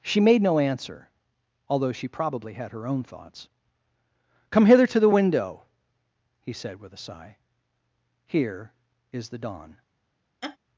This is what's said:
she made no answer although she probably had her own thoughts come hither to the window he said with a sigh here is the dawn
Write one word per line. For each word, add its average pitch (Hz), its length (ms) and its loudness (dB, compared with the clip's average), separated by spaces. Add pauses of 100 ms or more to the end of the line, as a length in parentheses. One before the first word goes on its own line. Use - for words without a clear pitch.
she - 180 -2
made 226 220 6
no 175 180 2
answer 135 500 -4 (600)
although 135 220 0
she 123 160 -8
probably 120 460 -6
had 117 180 -12
her 113 160 -10
own 135 160 -4
thoughts - 460 -20 (1000)
come 220 160 6
hither 247 220 8
to - 120 -2
the 214 100 4
window 160 560 0 (760)
he 120 140 -12
said 98 260 -14
with 98 140 -20
a - 80 -18
sigh 90 340 -18 (920)
here 110 460 -4 (400)
is 117 160 -10
the 123 100 -14
dawn 85 380 -14 (1000)